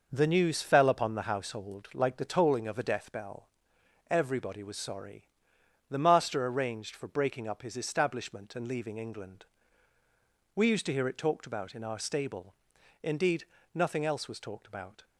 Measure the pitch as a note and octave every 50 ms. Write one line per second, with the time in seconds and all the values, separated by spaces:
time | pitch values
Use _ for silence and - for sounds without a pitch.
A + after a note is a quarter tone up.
0 | _ _ C3+ B2 D3+ D#3 E3 F#3 F3+ E3 D3+ - - - D#3 C#3+ C3+ C3+ B2 -
1 | A#2+ A2 A2 G#2+ G2+ A2 G#2+ G2 G2 - - A2 F#2+ G2+ G2 G2+ - - - -
2 | B2+ C3 B2+ - C3+ - - F3 F3 D3+ C#3 A#2+ A2 A2 G#2 A2+ A#2 - G#2+ G#2
3 | - - - A2 G#2 G2 G2 - - _ _ _ _ _ _ _ _ _ _ _
4 | _ _ E3+ E3+ D#3 B2+ C3+ A#2+ - G2 F#2+ G#2 G2+ G2+ G2+ - - - G2+ G2
5 | G2 G2+ G#2 G#2+ _ _ _ _ _ _ _ _ _ _ _ _ _ _ C#3 C#3
6 | D3 E3+ F3 E3+ - - - C#3+ B2 B2+ B2 C#3 C3+ A#2+ A#2 A2 G#2+ - - -
7 | - - _ D3 C#3+ C3+ - B2+ A2+ A2 G#2 _ - A#2 G#2 B2+ A2 - - E3
8 | D3+ C#3 - A#2+ - - - G2+ G2+ G2+ - B2+ A#2 A#2 C3 B2 G#2+ A2+ G#2 A2+
9 | A2+ A2+ G#2+ G#2 F#2+ F#2 F#2+ F#2+ - _ _ _ _ _ _ _ _ _ _ _
10 | _ _ _ _ _ _ _ _ _ _ _ F#3+ G#3+ A#3 A3+ F3+ - E3+ C#3 C3+
11 | C3 B2+ C3 - - D#3 D3+ D3+ - A#2+ A#2 G#2+ F#2+ F#2+ - A#2 A2+ A2 A2 G#2+
12 | - - - D3 C#3 C3 A2+ F#2 F2+ G2 _ _ _ _ _ _ _ - _ _
13 | - D#3+ D3+ D3 F#3 F3+ E3+ D#3+ - _ _ _ _ _ _ D#3+ F3 D#3 - D#3
14 | D3+ D#3 D3 C3 - - A2 - - A#2+ G2+ G2 _ - - G2+ F#2 F#2+ G#2 -
15 | - _ _